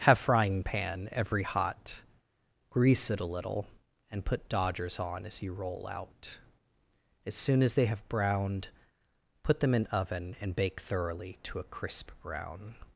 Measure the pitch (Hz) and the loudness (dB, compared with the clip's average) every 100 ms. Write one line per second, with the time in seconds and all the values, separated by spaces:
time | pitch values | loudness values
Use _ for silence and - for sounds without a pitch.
0 | - 123 - 117 104 95 - 104 92 92 | 8 6 6 2 4 0 -2 -4 -4 -6
1 | 101 123 107 104 90 98 90 - - - | -6 -4 0 -2 0 0 -2 -4 -12 -14
2 | - _ _ _ _ _ _ 127 127 123 | -20 _ _ _ _ _ _ 4 6 8
3 | - 101 87 90 92 104 - - _ _ | 6 4 -4 -4 -4 -6 -6 -16 _ _
4 | _ 104 - - - 104 92 90 90 - | _ -4 -2 -2 -2 0 0 -2 -6 -4
5 | 87 90 101 - 95 92 92 90 98 92 | -4 -8 -8 -8 -8 -6 -8 -8 -8 -10
6 | 95 _ - - - _ _ _ _ _ | -10 _ -16 -16 -20 _ _ _ _ _
7 | _ _ - - - 131 127 139 113 110 | _ _ 0 4 6 6 6 4 2 0
8 | - 113 101 101 98 98 - _ _ _ | -4 0 2 2 0 -4 -8 _ _ _
9 | _ _ _ _ - 151 135 120 110 101 | _ _ _ _ -2 0 2 2 0 -2
10 | 92 87 90 - 101 90 95 - - 95 | -2 -6 -8 -8 -6 -2 -2 -4 -6 -4
11 | 85 85 92 - - - - - 85 - | -2 -6 -10 -12 -10 -10 -10 -8 -2 -2
12 | - - 87 78 85 85 107 117 - | -2 -14 -10 -8 -8 -12 -14 -16 -20